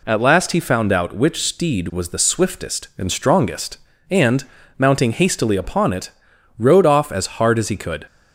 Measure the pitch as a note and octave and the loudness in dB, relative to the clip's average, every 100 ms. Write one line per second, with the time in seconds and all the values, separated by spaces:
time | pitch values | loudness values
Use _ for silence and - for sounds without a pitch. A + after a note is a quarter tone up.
0 | - A2 B2 E3+ - F3 - A#2+ G#2 F#2 | -2 0 4 4 2 -4 0 0 2 0
1 | F2 F#2+ D3+ - - - E3+ G#2+ F2 F2 | -2 -2 -2 -2 -8 -4 -4 -2 -4 -6
2 | F2 F2+ - - F#3 - - - - - | -6 -2 -2 0 -2 -2 -10 -10 -10 -8
3 | F#2 - B2+ F#3 G#2 D2+ - - _ _ | -6 -2 2 2 0 -4 -12 -14 _ _
4 | _ F#3+ B2 C3+ - - - - C3+ C3+ | _ 0 2 0 -4 -20 -20 0 2 2
5 | A#2+ - F#3 - A#2 G2 F2+ G3 G3 F#2 | 0 0 -2 0 0 0 -2 -2 -2 -4
6 | - _ _ _ _ - A#2 F#3 D#3+ C#3+ | -10 _ _ _ _ 0 6 6 6 4
7 | D3 F#2+ - - A2+ A2+ G#2+ G2+ - D#2 | 0 -6 -6 0 2 2 -2 -6 -6 -10
8 | - _ _ | -12 _ _